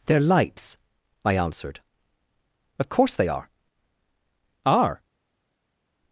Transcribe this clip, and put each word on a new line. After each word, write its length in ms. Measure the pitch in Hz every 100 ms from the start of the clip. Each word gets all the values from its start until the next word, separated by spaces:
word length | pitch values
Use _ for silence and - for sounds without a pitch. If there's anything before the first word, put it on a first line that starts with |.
| -
"They're 120 | 151
lights," 580 | 147 180 - - - - _ _ _ _
I 120 | 107
answered. 460 | 95 85 - 71 69 _ _ _ _ _ _ _ _ _ -
"Of 100 | 139
course 260 | - 262
they 120 | - 90
are 220 | 69 - _ _ _ _ _ _ _ _ _ _ _
are. 360 | - 208 104 - _ _ _ _ _ _ _ _ _ _ _